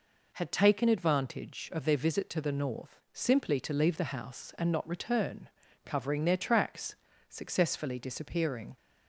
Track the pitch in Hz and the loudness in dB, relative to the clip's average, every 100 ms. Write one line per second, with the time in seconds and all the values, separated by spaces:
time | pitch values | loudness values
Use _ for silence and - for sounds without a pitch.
0 | _ _ _ - 175 - 208 208 233 214 | _ _ _ -6 -4 4 6 6 2 4
1 | 170 139 135 - 117 - - 160 139 147 | 4 2 0 -6 -10 -12 -6 -2 2 2
2 | 156 175 - 165 147 143 143 - - - | 2 0 -2 -2 -2 -2 -2 -4 -10 -20
3 | _ - - 269 - 139 - 143 156 160 | _ -4 2 2 4 0 0 2 2 2
4 | 156 127 120 - - - 170 165 - 175 | -4 -4 -8 -12 -14 -2 0 0 -2 -8
5 | - 240 151 104 - _ _ _ - 143 | -2 0 0 -4 -16 _ _ _ -4 -4
6 | 127 147 160 185 - 233 - - - - | 0 0 2 0 2 2 2 -6 -12 -14
7 | _ _ _ - - - 165 - 139 127 | _ _ _ -12 -4 0 0 0 -4 -4
8 | 131 - 151 170 160 120 117 135 _ _ | -6 -8 -6 -2 -2 -2 -10 -14 _ _